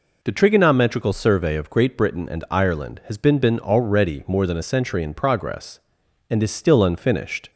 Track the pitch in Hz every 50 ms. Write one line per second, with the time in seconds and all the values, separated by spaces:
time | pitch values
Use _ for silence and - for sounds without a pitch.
0 | _ _ _ _ _ - 101 - 196 208 214 208 180 160 139 127 123 117 - 120
1 | - 104 95 - - 120 101 90 87 78 76 76 76 - - 117 120 131 - -
2 | 110 - - 87 85 - - 82 - _ - 95 98 92 82 76 69 58 60 -
3 | _ - 110 - - 147 143 139 123 117 113 113 - 98 101 123 123 104 101 104
4 | 101 87 73 67 - - 92 98 98 87 87 82 80 - - 131 127 - - 92
5 | 80 76 76 - - 139 127 95 76 - 50 - - - - _ _ _ _ _
6 | _ _ _ _ _ _ 117 107 107 107 - - _ 170 156 120 98 90 87 -
7 | - 135 110 71 50 - - - - - _